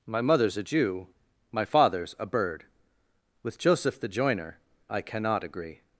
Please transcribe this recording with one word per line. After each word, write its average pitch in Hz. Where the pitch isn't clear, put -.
My 113
mother's 127
a 104
jew, 95
my 110
father's 98
a 110
bird. 92
With -
Joseph 165
the 117
joiner 98
I 104
cannot 110
agree. 82